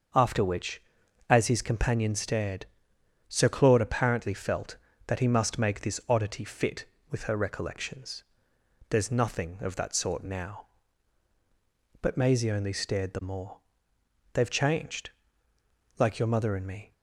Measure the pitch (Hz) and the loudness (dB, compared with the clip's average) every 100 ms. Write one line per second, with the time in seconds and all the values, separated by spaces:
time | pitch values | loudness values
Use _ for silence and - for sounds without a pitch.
0 | _ 131 120 - 95 87 - - _ _ | _ 2 4 2 0 0 -4 -12 _ _
1 | _ _ - 120 - 117 - 113 - 117 | _ _ 4 4 6 0 0 -2 0 2
2 | 107 104 - 113 101 95 - _ _ _ | 0 -2 -2 -2 -2 -6 -12 _ _ _
3 | _ _ _ - 123 - 139 123 107 - | _ _ _ 2 2 6 8 8 4 0
4 | 123 120 107 95 - 85 107 - _ _ | 2 2 -2 -6 -2 -4 -4 -16 _ _
5 | - 117 123 120 110 - 107 101 110 - | -4 0 4 4 2 0 0 0 -4 -6
6 | - 117 104 - 98 - 131 - - _ | 0 0 0 -6 -12 -4 -4 -4 -16 _
7 | _ - - 107 98 - 85 - - 139 | _ -6 -4 -2 -2 -4 -8 -8 -12 -10
8 | 127 - _ _ _ _ _ _ - 113 | -14 -14 _ _ _ _ _ _ -2 -2
9 | 101 123 113 - 85 92 95 - - - | 0 0 0 -2 -8 -6 -6 -6 -4 -4
10 | 95 85 95 95 90 104 - _ _ _ | -2 -4 -6 -6 -8 -12 -18 _ _ _
11 | _ _ _ _ _ _ _ _ _ - | _ _ _ _ _ _ _ _ _ -2
12 | - - 131 127 117 104 98 98 - 101 | -2 2 2 4 2 0 -2 -4 -4 -4
13 | 95 95 95 95 92 - _ _ _ _ | -4 -6 -6 -8 -8 -14 _ _ _ _
14 | _ _ _ - 117 - 139 160 - - | _ _ _ 0 0 2 0 0 -4 -10
15 | - _ _ _ _ _ _ _ _ - | -12 _ _ _ _ _ _ _ _ 0
16 | 117 - 113 117 110 98 95 92 104 _ | 0 2 0 0 0 -4 -6 -10 -16 _